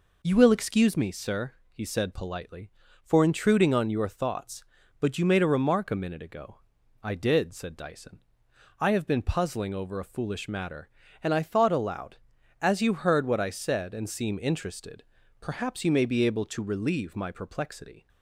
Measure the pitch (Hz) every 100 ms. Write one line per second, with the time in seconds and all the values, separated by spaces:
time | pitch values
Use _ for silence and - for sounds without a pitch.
0 | _ _ 170 196 240 214 - 220 226 160
1 | 104 - - 101 127 _ _ - 101 -
2 | 98 - 92 90 87 90 107 _ _ _
3 | _ 160 160 160 214 214 170 127 110 107
4 | 104 - 127 - - - _ _ _ _
5 | 147 139 180 190 175 139 135 185 202 98
6 | 90 82 82 73 - - _ _ _ _
7 | 107 95 113 156 85 90 90 80 76 80
8 | - - _ _ _ _ - _ 175 208
9 | 156 135 - - 175 113 98 98 92 98
10 | 92 - 113 98 - 101 90 78 - _
11 | - - 160 156 160 220 226 160 104 87
12 | 65 - _ _ _ _ 170 196 226 180
13 | 180 156 127 113 98 - - 117 90 113
14 | 110 - 113 101 131 160 95 - - -
15 | _ _ _ _ - - 247 - 175 143
16 | 127 120 120 113 104 - 101 101 120 170
17 | 90 101 92 - 95 - 151 - - -
18 | _ _